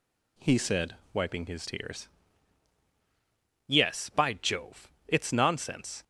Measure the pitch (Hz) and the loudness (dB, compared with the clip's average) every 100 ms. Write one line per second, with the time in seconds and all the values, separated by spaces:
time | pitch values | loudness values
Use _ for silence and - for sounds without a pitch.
0 | _ _ _ _ - 123 - 95 85 - | _ _ _ _ 4 4 4 2 0 -6
1 | - 104 90 87 85 85 - - - - | -4 0 0 -2 -6 -6 -6 -8 -8 -10
2 | - _ _ _ _ _ _ _ _ _ | -14 _ _ _ _ _ _ _ _ _
3 | _ _ _ _ _ _ - 143 98 - | _ _ _ _ _ _ -2 0 0 -6
4 | - - 147 107 - 92 - - - _ | -4 0 0 0 -4 -4 -6 -20 -20 _
5 | - 151 - 120 139 165 - - - - | -2 0 2 4 4 2 -6 -10 -12 -14